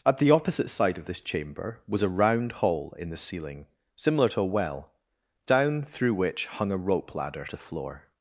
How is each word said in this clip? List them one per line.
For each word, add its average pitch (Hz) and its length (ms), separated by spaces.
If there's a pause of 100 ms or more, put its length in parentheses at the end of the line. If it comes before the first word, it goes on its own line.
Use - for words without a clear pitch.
At 135 140
the 143 140
opposite 160 380
side 92 280
of 82 80
this 90 160
chamber 82 680
was 101 140
a 101 80
round 113 440
hole 80 440
in 82 140
the 82 60
ceiling, 73 500 (280)
similar 147 340
to 107 140
a 98 40
well, 87 480 (520)
down 143 380
through 123 320
which 92 320
hung 101 240
a 98 60
rope 92 400
ladder 71 280
to - 120
floor. 69 520 (120)